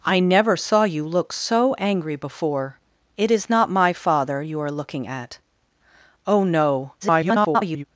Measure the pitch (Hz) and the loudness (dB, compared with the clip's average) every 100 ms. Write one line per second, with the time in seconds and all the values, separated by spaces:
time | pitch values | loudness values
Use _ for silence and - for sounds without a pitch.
0 | - 185 180 185 220 175 - 214 214 156 | 0 2 4 4 4 0 2 2 2 -2
1 | 151 175 147 - - 226 262 - 202 190 | -2 -2 -2 -8 -2 2 2 0 -2 -2
2 | 156 147 143 - 160 139 135 - _ _ | -4 -8 -10 -4 -2 -2 -4 -10 _ _
3 | _ - 214 226 - 226 - 190 180 175 | _ -4 0 0 2 0 2 2 2 2
4 | 180 151 135 139 156 156 147 147 143 143 | 0 0 0 -4 -6 -6 -6 -6 -8 -8
5 | 113 131 123 - _ _ _ _ _ _ | -8 -10 -12 -18 _ _ _ _ _ _
6 | _ _ - 208 190 165 151 135 135 _ | _ _ 0 2 2 2 2 0 -4 _
7 | 196 160 165 220 202 151 196 156 143 | 0 2 2 2 2 0 -2 -6 -10